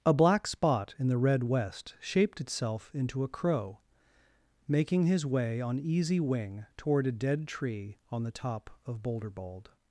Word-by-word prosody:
A 160 - +7
black 175 +7 +6
spot 135 - +1
in 130 -1 +1
the 125 - +3
red 135 0 +4
west 120 -5 -2
shaped 195 +2 +2
itself 110 -3 -4
into 135 -1 -2
a - - -1
crow, 130 - -2 0.9
making 155 +4 +3
his 175 -2 +3
way 125 -3 0
on 125 +1 -2
easy 170 +3 +1
wing 110 -8 -2
toward 145 -2 +2
a 130 - +1
dead 140 +6 -1
tree 105 -8 -6
on 120 -1 -3
the 115 - -4
top 115 -3 -7 0.2
of 120 -3 -7
Boulder 115 -3 -4
Bald. 95 0 -13
130 Hz, 170 wpm, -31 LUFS, 115-150 Hz, 0.9 s, A